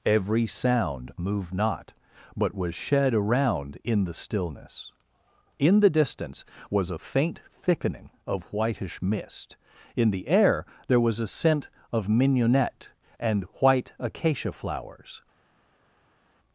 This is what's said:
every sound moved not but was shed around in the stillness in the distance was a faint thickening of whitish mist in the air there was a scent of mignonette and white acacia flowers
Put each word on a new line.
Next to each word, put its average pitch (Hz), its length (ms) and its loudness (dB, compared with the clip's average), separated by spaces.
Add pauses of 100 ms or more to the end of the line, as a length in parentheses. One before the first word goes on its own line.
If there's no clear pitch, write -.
every 107 420 2
sound 92 680 -2
moved 92 360 -2
not 101 400 -2 (420)
but 101 200 0
was 90 180 -2
shed 139 400 0
around 104 720 0
in 104 220 2
the 87 80 -6
stillness - 800 -6 (680)
in 185 200 4
the 202 100 6
distance 143 540 -2 (260)
was 95 200 0
a 85 100 -6
faint - 420 -2 (100)
thickening - 600 -2 (140)
of 95 180 -2 (100)
whitish 104 500 -4
mist - 540 -4 (400)
in 117 140 4
the 95 160 -4
air 147 380 2 (220)
there 123 140 4
was 113 180 0
a 113 80 -2
scent 156 420 0 (220)
of 107 160 -2
mignonette 123 840 2 (300)
and 107 240 0 (160)
white 131 400 2
acacia 131 540 -2
flowers - 680 -10 (1300)